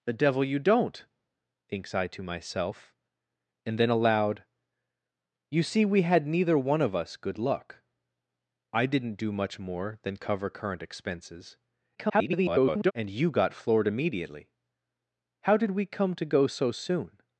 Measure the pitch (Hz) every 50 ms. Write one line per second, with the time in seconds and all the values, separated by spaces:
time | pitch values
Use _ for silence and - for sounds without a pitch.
0 | _ - 117 113 147 143 127 131 139 135 139 143 139 185 214 247 185 110 - -
1 | - _ _ _ _ _ _ _ _ _ _ _ _ _ 104 98 90 - - 98
2 | 92 90 - - 95 90 87 85 - - - 95 87 92 110 - - _ _ _
3 | _ _ _ _ _ _ _ _ _ _ _ _ _ 113 113 110 117 117 117 113
4 | 113 113 110 107 107 104 104 - - _ _ _ _ _ _ _ _ _ _ _
5 | _ _ _ _ _ _ _ _ _ _ 143 160 160 - - 220 214 196 202 202
6 | 175 170 180 165 147 143 160 175 185 165 165 143 127 131 147 160 151 107 95 87
7 | 82 - - - - 98 90 - 113 135 120 - - _ - _ _ _ _ _
8 | _ _ _ _ _ _ _ _ _ _ _ _ _ _ - 113 123 135 139 139
9 | 123 117 107 98 110 107 101 101 98 95 - - 98 92 90 87 92 107 110 -
10 | - 98 98 101 - - 104 95 101 95 - - - 101 92 82 - - - -
11 | _ 101 90 85 - - 85 85 92 - - _ _ _ _ _ _ _ _ -
12 | - 214 - 208 208 - 180 165 190 180 - 135 131 135 - 208 202 190 - 117
13 | 107 98 98 110 156 175 120 110 95 92 - - - 120 113 110 101 104 104 120
14 | 151 170 127 90 85 71 73 76 - _ _ _ _ _ _ _ _ _ _ _
15 | _ _ _ _ _ _ _ _ - - 214 214 226 208 185 202 202 - - -
16 | 202 185 180 - 165 147 151 139 139 131 - - 139 120 113 - - - 180 165
17 | 104 85 _ _ _ _ _